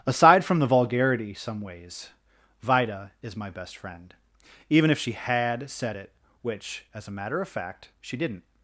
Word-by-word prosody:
Aside 165 +8 +8
from 180 -2 +1
the 140 - +2
vulgarity 125 -3 +2
Some 105 +1 -9
ways, 90 -3 -14 0.5
Vida 110 -6 0
is 115 -4 -13
my 105 -2 -9
best 90 0 -14
friend. 90 -2 -16 0.6
Even 155 +1 +5
if 150 - +3
she 130 -5 -4
HAD 120 +2 -2
said 120 -5 -6
it. 100 0 -15 0.3
Which, - - -8
as 105 -1 -14
a 100 - -12
matter 100 +2 -5
of - - -7
fact, - - -10
she - - -10
didn't." - - -6
120 Hz, 175 wpm, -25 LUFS, 100-130 Hz, 0.6 s, Aside